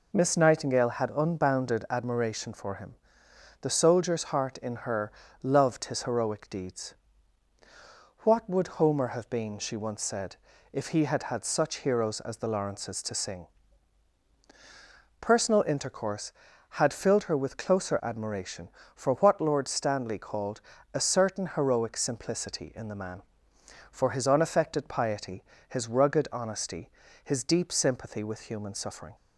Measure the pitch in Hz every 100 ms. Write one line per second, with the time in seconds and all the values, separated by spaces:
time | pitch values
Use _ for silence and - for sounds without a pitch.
0 | _ - 175 - 160 160 143 127 120 -
1 | 123 110 160 165 143 135 127 113 - 123
2 | 123 120 113 107 - 107 101 98 98 -
3 | _ _ _ - - _ 131 - 165 180
4 | 175 165 - 147 131 - 123 120 131 110
5 | 104 - - - 131 139 135 - - 120
6 | - 120 113 107 - 98 92 - - _
7 | _ _ _ _ _ _ - - - -
8 | - _ 214 226 220 185 175 - 156 147
9 | 123 123 - 120 110 104 - 110 107 107
10 | - 107 92 - _ - _ - - 165
11 | 147 147 - 117 - - 156 - 143 123
12 | 110 107 117 113 113 107 101 98 - 92
13 | - - - 92 - _ _ _ _ _
14 | _ _ _ _ _ - - - - -
15 | _ _ - 233 - 214 - 143 131 -
16 | 107 104 - _ - - _ - 147 -
17 | 190 202 - 147 135 - - 185 - 156
18 | 113 113 107 101 92 - - - - -
19 | - 123 202 - 156 147 131 - 147 139
20 | 117 101 - 107 101 107 - - _ 131
21 | - 190 190 196 180 - 135 123 113 -
22 | - 117 - 113 - - - - 110 101
23 | 92 90 _ _ _ _ - - - -
24 | 127 131 123 147 160 175 156 151 - -
25 | 113 104 - 95 _ - _ 131 113 120
26 | 143 151 139 123 113 104 - 85 - _
27 | - - - 139 - 170 175 - 143 123
28 | - 113 104 107 - 107 101 98 101 -
29 | - - _